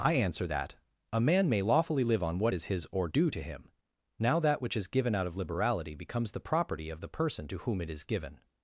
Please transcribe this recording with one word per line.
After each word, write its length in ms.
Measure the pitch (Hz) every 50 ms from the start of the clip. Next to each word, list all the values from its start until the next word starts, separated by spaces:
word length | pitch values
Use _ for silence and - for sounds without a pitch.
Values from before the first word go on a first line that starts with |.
| -
I 100 | 143 170
answer 340 | 135 107 90 82 - 95
that, 300 | 78 78 71 69 - - - _ _ _ _ _ _ -
A 80 | 113
man 260 | 113 139 175 190 196
may 140 | 160 117 101
lawfully 420 | 95 104 123 156 160 - 160 139 123
live 200 | 117 113 98 87
on 160 | 82 85 90
what 160 | 104 117 98
is 140 | 85 -
his 200 | - 98 90 82 - -
or 160 | 95 90
due 240 | 82 - 135 180 165
to 120 | - 82
him. 300 | 69 76 73 - - - _ _ _ _ _ _ _ _ _ -
Now 220 | 113 120 143 170
that 200 | 156 151 147 -
which 160 | 127 117 -
is 120 | 113 95 -
given 260 | - 131 120 123 107
out 120 | 98 92
of 100 | 90 82
liberality 580 | 95 92 80 82 85 104 120 113 90 80 80 78
becomes 380 | 73 80 - - 117 117 107
the 80 | - 95
property 500 | - - 156 165 170 - 90 73 78 78
of 100 | 80 80
the 80 | 85 -
person 380 | - - 165 156 - - 78 71
to 100 | 98 87
whom 220 | - 123 107 92
it 100 | 85 80
is 120 | 80 76
given. 380 | - - 110 92 78 71 73 - _ _ _ _